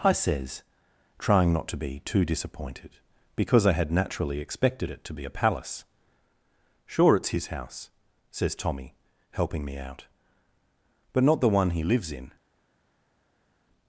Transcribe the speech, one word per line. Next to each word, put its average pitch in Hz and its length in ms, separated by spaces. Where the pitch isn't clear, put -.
I 190 100
says, 67 500
trying 90 340
not 80 140
to 80 100
be 69 260
too 95 220
disappointed, - 720
because 107 320
I 90 60
had 80 180
naturally 85 480
expected 120 500
it 71 140
to - 100
be 71 140
a 67 60
palace. - 540
"Sure 165 300
it's - 140
his - 180
house!" - 420
says - 240
Tommy, 69 400
helping 80 320
me 69 120
out. 67 300
"But 127 120
not 151 160
the 123 80
one 98 220
he 85 120
lives 90 300
in. 65 180